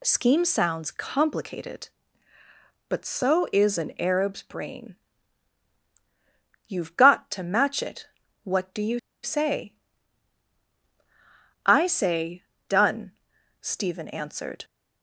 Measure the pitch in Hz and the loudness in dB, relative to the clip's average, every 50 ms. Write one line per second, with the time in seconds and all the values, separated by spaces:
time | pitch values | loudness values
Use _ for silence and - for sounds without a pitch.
0 | - - - - - 240 277 339 349 330 - - 180 170 165 160 160 - - - | -2 -2 -4 2 4 4 4 4 2 0 2 0 0 0 -2 -6 -8 -10 -10 -10
1 | - - - 269 311 311 - 165 - - - - - - - - - - _ _ | -12 -4 0 0 0 0 0 -4 -6 -6 -10 -10 -8 -10 -12 -12 -14 -18 _ _
2 | _ _ _ _ _ _ _ - - - - - _ _ _ _ _ _ 190 - | _ _ _ _ _ _ _ -20 -20 -20 -20 -20 _ _ _ _ _ _ -6 -6
3 | - - - - 254 262 311 349 359 - - 202 208 208 202 190 151 - - - | -4 -8 -6 -2 2 2 4 2 2 2 2 2 2 2 2 -2 -6 -6 -6 -4
4 | 170 185 185 185 196 202 196 - - _ - 165 160 147 - - - - 180 _ | -2 0 2 2 0 -2 -4 -8 -16 _ -10 -10 -10 -8 -10 -12 -14 -16 -20 _
5 | _ _ _ _ _ _ _ _ _ _ _ _ _ _ _ _ _ _ _ _ | _ _ _ _ _ _ _ _ _ _ _ _ _ _ _ _ _ _ _ _
6 | _ _ _ _ _ _ _ _ _ _ _ _ _ _ 196 180 165 - _ - | _ _ _ _ _ _ _ _ _ _ _ _ _ _ -6 -4 -4 -6 _ 8
7 | 247 285 254 - - _ - - 175 175 180 226 269 277 - - - 101 - - | 8 8 8 6 -4 _ -8 -8 -6 -2 2 2 2 0 0 -4 -6 -6 -8 -12
8 | - _ _ _ _ _ _ _ _ 190 180 185 180 _ _ 214 208 214 240 240 | -20 _ _ _ _ _ _ _ _ 0 0 0 0 _ _ -4 -2 -2 -2 -4
9 | _ _ _ _ - - - 294 302 294 190 123 151 208 _ _ _ _ _ _ | _ _ _ _ -12 -4 -2 0 0 0 0 -2 -4 -10 _ _ _ _ _ _
10 | _ _ _ _ _ _ _ _ _ _ _ _ _ _ _ _ _ _ _ _ | _ _ _ _ _ _ _ _ _ _ _ _ _ _ _ _ _ _ _ _
11 | _ _ _ _ _ - - - _ _ _ _ _ - 208 269 349 359 - - | _ _ _ _ _ -20 -20 -20 _ _ _ _ _ 6 6 6 6 2 0 0
12 | 220 180 170 165 165 165 175 180 _ _ _ _ _ _ 190 190 208 180 220 226 | 0 0 0 -2 -4 -6 -8 -12 _ _ _ _ _ _ 4 4 4 4 2 -2
13 | 185 185 _ _ _ _ _ _ _ _ _ _ - - - - 208 180 170 180 | -10 -14 _ _ _ _ _ _ _ _ _ _ -10 -10 -6 -4 -4 -4 -4 -6
14 | 156 - - 156 151 147 - - - 65 - _ - _ _ _ _ _ _ _ | -10 -8 -8 -8 -8 -8 -8 -10 -8 -8 -10 _ -16 _ _ _ _ _ _ _